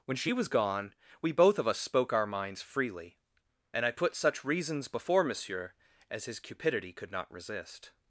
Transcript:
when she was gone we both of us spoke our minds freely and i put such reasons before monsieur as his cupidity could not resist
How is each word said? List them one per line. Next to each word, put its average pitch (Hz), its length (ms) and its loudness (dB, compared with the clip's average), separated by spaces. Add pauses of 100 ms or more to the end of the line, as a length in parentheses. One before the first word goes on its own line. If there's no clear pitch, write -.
when 131 120 -2
she - 160 -2
was 247 140 0
gone 101 460 0 (280)
we 165 100 0
both 185 280 8
of 117 80 2
us 107 100 2
spoke - 340 2
our 110 160 2
minds 98 340 -6
freely 92 560 -6 (560)
and 120 120 0
i 120 60 2
put - 240 0
such - 280 0
reasons 147 440 -2
before - 360 2
monsieur 95 500 -4 (360)
as 110 160 -8
his 113 140 -8
cupidity 107 520 -4
could 87 200 -12
not 92 200 -6
resist - 600 -10 (180)